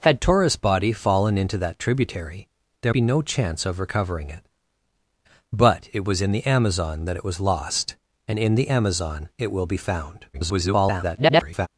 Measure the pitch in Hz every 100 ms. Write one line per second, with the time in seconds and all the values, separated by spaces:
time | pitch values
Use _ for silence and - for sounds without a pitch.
0 | 165 139 - 190 175 - 101 95 104 107
1 | 107 95 104 101 95 101 87 - - 131
2 | 117 92 82 90 - _ _ _ 120 123
3 | 117 143 147 - 98 82 95 92 92 107
4 | 92 85 71 80 _ _ _ _ _ _
5 | _ _ _ _ _ 104 120 82 - 107
6 | 98 92 98 104 - 131 110 92 80 78
7 | 85 87 98 87 95 85 - - - -
8 | _ _ - 107 110 110 - 131 104 90
9 | 82 76 80 - 113 98 85 95 - 87
10 | 76 - - 71 82 95 87 101 98 95
11 | 87 82 151 - - - 185